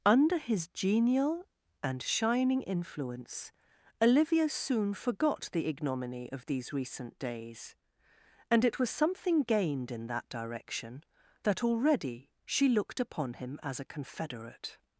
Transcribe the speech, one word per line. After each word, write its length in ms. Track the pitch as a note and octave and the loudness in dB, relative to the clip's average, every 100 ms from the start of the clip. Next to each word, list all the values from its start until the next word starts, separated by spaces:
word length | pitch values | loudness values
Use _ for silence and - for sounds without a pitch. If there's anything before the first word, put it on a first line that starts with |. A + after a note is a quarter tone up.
Under 340 | G3+ B3 D4+ F4 | 6 6 6 2
his 280 | - G3+ E3 | 0 -2 -2
genial 800 | - F#3+ A3 A#3 C4 C#4 E4+ G4 _ _ _ | -2 2 4 4 2 0 -2 -8 _ _ _
and 180 | C3 C3 | -6 -4
shining 640 | - - A3+ B3 B3+ C4 | -2 0 0 2 2 0
influence 880 | - F3+ F3 - B2+ B2 B2 - - _ _ _ _ _ | 0 -4 -4 -6 -6 -6 -10 -14 -16 _ _ _ _ _
Olivia 480 | A#3 C4 D#4 D#4+ D#4 | 4 6 4 2 2
soon 460 | - - A#3 G3+ | -2 -2 0 0
forgot 540 | G3 - G3+ D#4 - - | 0 -4 0 0 0 -4
the 160 | E3+ D#3+ | -2 -2
ignominy 600 | C#3 D3 C3 B2 B2 B2 | -2 -2 -2 -4 -6 -8
of 160 | C3+ - | -10 -4
these 260 | C3+ B2 | -4 -2
recent 460 | C#3+ B2+ - B2 _ | -4 -4 -8 -10 _
days, 560 | B2+ A#2 A2+ A2+ - _ _ _ _ _ _ _ _ | -6 -6 -10 -14 -18 _ _ _ _ _ _ _ _
and 160 | A#3 | 4
it 160 | A#3+ - | 4 2
was 100 | B3 | -2
something 540 | - D#4+ F#4+ F4+ E4 | 2 0 2 2 2
gained 480 | C4 G#3+ F3 C#3 B2 | 4 2 2 0 -2
in 160 | A#2 A#2 | -4 -4
that 240 | A#2+ - | -4 -4
direction 720 | A#2+ A2+ A#2 - - A#2 B2+ _ _ _ _ | -8 -6 -8 -8 -10 -10 -14 _ _ _ _
that 200 | G#3+ F#3 | -2 0
already 720 | A#3+ A3+ C#4 B3+ C#3 A#2+ - _ | 0 2 2 2 0 -8 -16 _
she 240 | - - C#4 | -6 2 4
looked 320 | A3+ - - | 4 0 -4
upon 340 | A#3+ - C3 | -4 -2 -4
him 240 | A#2+ B2+ C#3+ | -4 -8 -6
as 160 | D3 C3 | -6 -6
a 60 | C3+ | -8
confederate. 920 | D#3 C3+ - D#3 A#2+ A2+ - - - _ | -8 -8 -6 -6 -6 -10 -12 -16 -16 _